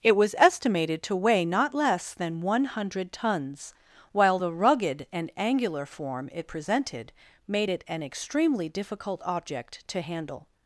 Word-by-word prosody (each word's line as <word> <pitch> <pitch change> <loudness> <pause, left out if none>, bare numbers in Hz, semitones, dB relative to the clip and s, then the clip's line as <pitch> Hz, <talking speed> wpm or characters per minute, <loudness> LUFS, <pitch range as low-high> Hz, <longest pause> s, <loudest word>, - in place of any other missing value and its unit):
It 220 -2 +8
was 210 0 +4
estimated 175 - +5
to 205 - -2
weigh 200 -1 +4
not 195 +12 +2
less 270 -11 +1
than 165 -2 -5
one 220 +9 +2
hundred 195 -7 -5
tons, 145 - -4 0.4
while 195 -2 +5
the 180 -2 -2
rugged 180 - +3
and 165 -2 -5
angular 210 - 0
form 135 -2 -8
it 165 -1 -9
presented 205 - -3 0.4
made 205 0 0
it 180 -3 -3
an 160 -1 -5
extremely 265 - 0
difficult 200 0 -7
object 170 -9 -6
to 185 - -4
handle. 165 -3 -8
185 Hz, 150 wpm, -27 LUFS, 165-220 Hz, 0.4 s, It